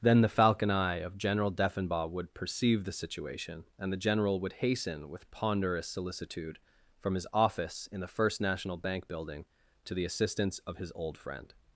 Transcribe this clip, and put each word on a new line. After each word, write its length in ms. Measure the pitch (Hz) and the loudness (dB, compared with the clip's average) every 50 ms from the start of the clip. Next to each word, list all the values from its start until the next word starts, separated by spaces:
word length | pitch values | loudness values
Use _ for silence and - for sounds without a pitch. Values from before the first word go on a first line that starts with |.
| 113 | 8
Then 180 | 117 117 117 | 8 8 8
the 80 | 113 107 | 8 6
falcon 420 | - - 110 110 107 - 110 101 | 6 6 6 6 6 4 2 2
eye 260 | 98 95 92 90 87 | 2 2 2 0 0
of 180 | 87 85 90 95 | -2 -4 -6 -6
General 360 | 98 - 101 101 104 104 101 | -2 -2 0 2 2 0 0
Deffenbaugh 580 | 90 90 98 95 - 98 92 85 85 82 82 82 | 2 2 0 2 2 -2 -2 0 0 0 -2 -2
would 240 | 85 90 87 - _ | -4 -6 -6 -6 _
perceive 520 | - 92 - - - 127 120 113 107 92 | -10 -8 -8 -4 2 4 4 4 2 0
the 60 | - | -6
situation, 720 | - - - 80 - - 76 71 67 - - - 82 82 - _ _ | -6 -8 -8 -8 -8 -8 -8 -8 -8 -8 -8 -10 -10 -12 -14 _ _
and 160 | - 98 95 95 | -6 -4 -4 -4
the 40 | |
General 420 | 95 95 107 107 107 104 101 98 92 | 0 0 2 2 4 2 2 2 0
would 140 | 92 92 - | -2 -4 -4
hasten, 560 | - - 123 131 123 - 95 80 76 73 71 | -2 0 0 0 0 -2 -6 -6 -8 -10 -10
with 200 | 80 - - - | -12 -14 -14 -18
ponderous 580 | - - 113 110 104 101 95 92 90 85 82 | -8 -4 -2 0 2 2 2 0 0 -2 -4
solicitude, 720 | - - 98 90 90 87 - 87 - - 87 80 80 78 - _ _ _ _ _ _ _ _ | -6 -6 -6 -6 -6 -6 -8 -10 -10 -8 -8 -8 -10 -12 -14 _ _ _ _ _ _ _ _
from 140 | - 101 95 | -2 -2 0
his 140 | 92 85 - | 0 -2 0
office 560 | - 107 110 107 - - 85 80 - - - - | 2 4 4 4 2 -2 -6 -6 -6 -12 -12 -10
in 80 | - 95 | -8 -8
the 80 | 90 | -8
First 340 | - - - 110 107 - - | -6 0 2 2 2 2 0
National 360 | 104 98 95 90 - 98 90 | 0 0 0 -2 -4 -6 -8
Bank 300 | 85 - 95 95 92 - | -4 -4 -4 -4 -4 -6
building 380 | - 87 80 80 78 73 73 76 _ _ _ _ _ _ _ _ | -6 -8 -8 -6 -8 -8 -10 -12 _ _ _ _ _ _ _ _
to 80 | - 90 | -6 -2
the 120 | 92 87 | -2 -2
assistance 540 | 85 - - 110 104 - - 104 98 - - _ | -2 0 0 -2 0 2 0 0 0 -2 -4 _
of 120 | - 90 | -10 -8
his 140 | - 92 82 - | -8 -10 -10 -6
old 240 | - 82 80 76 - | -6 -6 -6 -6 -8
friend. 340 | - 69 69 65 - - - - _ _ _ | -10 -10 -10 -10 -12 -16 -20 -20 _ _ _